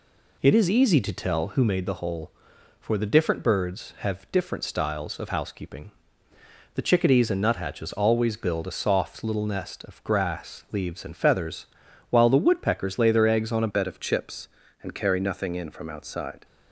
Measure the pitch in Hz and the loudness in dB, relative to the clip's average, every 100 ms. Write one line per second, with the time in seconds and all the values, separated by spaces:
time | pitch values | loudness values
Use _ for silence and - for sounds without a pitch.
0 | _ _ _ _ 135 214 180 220 254 165 | _ _ _ _ 4 4 4 4 4 4
1 | 107 95 - 80 85 - 117 95 92 92 | 2 -4 -2 0 0 0 2 0 -2 -4
2 | 87 85 80 _ _ - - _ - 104 | -4 -6 -8 _ _ -20 -20 _ -4 -2
3 | 104 147 156 175 139 98 90 92 - - | 4 4 4 0 2 2 0 -6 -14 -6
4 | 104 92 - 180 - - - - 78 76 | -4 -4 -2 -4 -2 -8 -6 -4 -2 -4
5 | 78 - 101 80 73 - 90 73 90 _ | -8 -8 -4 -4 -4 -10 -12 -12 -14 _
6 | _ _ _ _ - - _ - - 175 | _ _ _ _ -20 -20 _ -6 2 2
7 | 160 127 110 98 107 113 78 - - - | 6 4 4 2 0 0 -6 -8 -10 0
8 | 104 120 120 104 92 82 82 - 107 98 | 2 2 0 0 -2 -2 -4 -4 0 2
9 | - - 110 110 107 98 92 - - - | 0 -6 -4 -2 -2 -4 -6 -14 -18 -14
10 | - 104 92 80 - - _ 104 90 85 | -2 0 0 -4 -10 -18 _ -4 -4 -6
11 | 85 82 156 107 82 - - _ - - | -14 0 2 2 -2 -8 -18 _ -20 -20
12 | _ 120 120 135 240 359 - - 98 - | _ 4 6 6 4 2 0 -2 -4 2
13 | 113 110 110 110 110 113 113 104 92 - | 4 4 4 2 0 -2 0 -2 -4 -6
14 | - 98 - - - _ _ _ 95 - | -2 -2 -4 -16 -16 _ _ _ -12 -4
15 | 101 92 98 - 92 90 82 - 80 76 | -2 0 -2 -2 -6 -6 -8 -10 -12 -12
16 | - - 71 71 - _ _ | -10 -8 -8 -12 -20 _ _